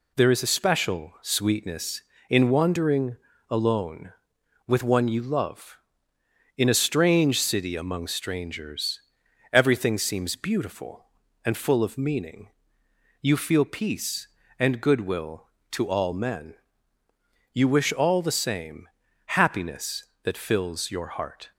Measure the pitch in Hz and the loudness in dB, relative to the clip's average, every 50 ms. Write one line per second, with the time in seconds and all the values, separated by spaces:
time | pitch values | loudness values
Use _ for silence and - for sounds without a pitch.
0 | _ _ _ - 123 127 123 - - - - - - 190 165 - - - 95 85 | _ _ _ 4 6 6 6 4 2 -2 -2 0 2 0 0 2 0 -2 -4 -6
1 | 78 80 - - - - - - 101 104 107 - - 95 82 80 - - - - | -6 -14 -18 -16 -6 -4 -4 0 2 0 0 0 -2 -8 -8 -6 -8 -8 -10 -10
2 | _ _ _ _ _ _ 123 127 127 123 127 143 165 175 175 170 160 156 143 139 | _ _ _ _ _ _ 4 4 4 4 4 2 2 2 0 0 0 0 0 0
3 | 135 123 120 _ _ _ _ _ _ _ 120 113 110 113 113 107 92 80 80 - | -2 -4 -8 _ _ _ _ _ _ _ -2 0 2 2 2 0 -2 -6 -10 -14
4 | 82 92 - _ _ _ _ _ _ _ _ _ _ - 123 123 127 120 123 123 | -16 -20 -20 _ _ _ _ _ _ _ _ _ _ 0 0 0 2 2 2 4
5 | 120 117 113 117 120 127 147 143 110 85 - - - - - _ _ _ _ _ | 4 2 0 -2 -4 -2 -2 -2 -2 -4 -6 -14 -20 -20 -20 _ _ _ _ _
6 | _ _ _ _ _ _ _ _ _ _ _ - 127 123 117 - - - - 151 | _ _ _ _ _ _ _ _ _ _ _ 2 2 4 4 2 0 0 2 4
7 | 170 175 170 170 160 143 123 - - - - 104 90 90 87 82 85 92 90 87 | 4 6 6 6 4 4 2 2 0 0 -2 -2 -2 -2 -6 -6 -4 -4 -6 -6
8 | 85 82 - - - 98 92 90 87 85 80 82 78 76 73 - - - - - | -6 -6 -8 -8 -6 -6 -6 -6 -6 -8 -10 -10 -12 -12 -10 -6 -6 -6 -6 -8
9 | _ _ _ _ _ _ _ _ _ _ - 123 127 131 123 - - 120 110 101 | _ _ _ _ _ _ _ _ _ _ 4 6 6 6 2 2 2 0 0 0
10 | - - 107 95 90 87 - - - 185 226 196 127 95 - - - 62 - - | -2 -4 -4 -4 -6 -6 -8 -6 -4 -4 -2 -2 -4 -6 -10 -14 -16 -16 -16 -18
11 | _ _ _ _ _ _ _ _ _ 117 117 - - - 139 120 110 98 - 131 | _ _ _ _ _ _ _ _ _ -4 -4 -2 2 2 2 2 2 0 -2 -4
12 | 135 147 151 123 87 78 - 98 101 - _ _ _ _ _ _ _ _ _ _ | -4 -2 -2 -4 -6 -8 -14 -20 -20 -20 _ _ _ _ _ _ _ _ _ _
13 | _ _ _ _ - 139 147 - - - 170 151 139 - - - 220 202 113 92 | _ _ _ _ 2 2 2 2 2 2 4 4 4 2 -2 -6 -4 -4 -4 -4
14 | - - - - - _ _ _ _ _ _ _ 127 131 127 117 - 147 143 120 | -6 -8 -8 -8 -10 _ _ _ _ _ _ _ 2 2 2 2 2 2 2 2
15 | 101 92 92 85 80 78 80 - _ _ _ _ _ _ - - 117 90 92 101 | 2 -4 -4 -4 -4 -8 -12 -16 _ _ _ _ _ _ -4 -4 -2 0 2 0
16 | 95 90 87 92 113 127 113 80 78 80 - _ _ _ _ _ _ _ _ _ | 0 0 -2 -4 -4 -4 -6 -8 -12 -16 -20 _ _ _ _ _ _ _ _ _
17 | _ _ _ _ _ _ _ _ _ _ _ 120 131 131 135 147 139 - - 135 | _ _ _ _ _ _ _ _ _ _ _ 2 2 4 4 2 2 0 0 2
18 | 143 170 185 180 165 165 - - - 127 107 90 80 78 78 78 - _ _ _ | 2 2 2 2 0 -2 -2 -2 -2 -2 -4 -4 -6 -10 -14 -16 -18 _ _ _
19 | _ _ _ _ _ - - 185 185 156 - 104 87 82 69 67 - - - - | _ _ _ _ _ -4 2 2 2 2 2 -2 -6 -6 -8 -8 -10 -8 -8 -10
20 | - _ _ _ _ 110 - - - - 117 98 92 87 85 80 - - 95 90 | -12 _ _ _ _ -6 -6 -6 -2 0 0 0 0 -4 -6 -8 -8 -6 -6 -8
21 | 85 - - - 80 - - _ - - _ | -8 -8 -8 -8 -8 -8 -10 _ -20 -20 _